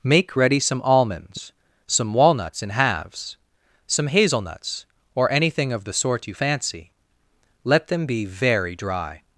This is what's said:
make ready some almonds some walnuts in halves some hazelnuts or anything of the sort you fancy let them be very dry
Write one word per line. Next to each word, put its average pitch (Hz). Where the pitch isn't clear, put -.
make 143
ready 131
some 131
almonds 117
some 107
walnuts 123
in 101
halves 104
some 147
hazelnuts 135
or 127
anything 147
of 104
the 98
sort 123
you 98
fancy 139
let 147
them 170
be 113
very 95
dry 85